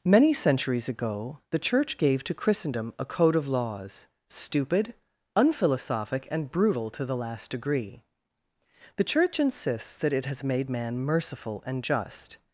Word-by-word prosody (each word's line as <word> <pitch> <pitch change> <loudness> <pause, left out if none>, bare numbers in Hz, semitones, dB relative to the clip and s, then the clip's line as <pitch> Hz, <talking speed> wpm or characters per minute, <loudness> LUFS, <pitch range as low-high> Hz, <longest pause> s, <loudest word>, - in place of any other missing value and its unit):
Many 215 - +8
centuries 130 - +2
ago 115 +3 -5
the 160 - +1
church 255 - +1
gave 135 -4 +3
to 175 - -2
Christendom 150 - -1
a - - -4
code 165 -2 +4
of 155 -3 +1
laws, 110 -7 -4 0.2
stupid, 180 - 0 0.4
unphilosophic 135 - +2
and 155 -3 -2
brutal 175 - +2
to 135 +5 -6
the 130 0 -2
last 115 -3 -6
degree. 130 -4 -3 0.9
The 200 - +3
church 330 - +3
insists 255 - -1
that 150 -2 0
it 135 -1 0
has 140 0 -6
made 135 0 -1
man 120 0 -3
merciful 140 -7 -2
and 130 -1 -4
just. - - -3
135 Hz, 150 wpm, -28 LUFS, 120-175 Hz, 0.9 s, Many